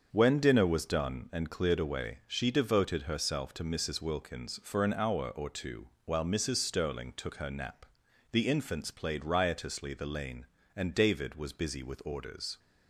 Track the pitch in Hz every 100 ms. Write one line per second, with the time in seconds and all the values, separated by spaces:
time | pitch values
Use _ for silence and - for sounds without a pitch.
0 | _ 104 120 147 143 123 92 80 - 82
1 | 67 64 - 85 80 - 90 87 78 69
2 | 57 60 _ - 123 143 117 107 92 85
3 | 73 76 - 73 67 - 82 80 - 73
4 | 80 76 - 62 62 - - 101 101 104
5 | 110 90 62 - 73 - 67 55 57 _
6 | - 80 82 104 - 123 - 92 78 60
7 | 62 - 82 - 73 69 64 - - _
8 | _ _ _ 117 110 151 - 78 - -
9 | 85 76 76 87 90 80 78 - 71 69
10 | 73 76 69 62 62 _ _ - 92 78
11 | 107 80 65 71 73 - 80 69 64 65
12 | - 71 62 - - - _ _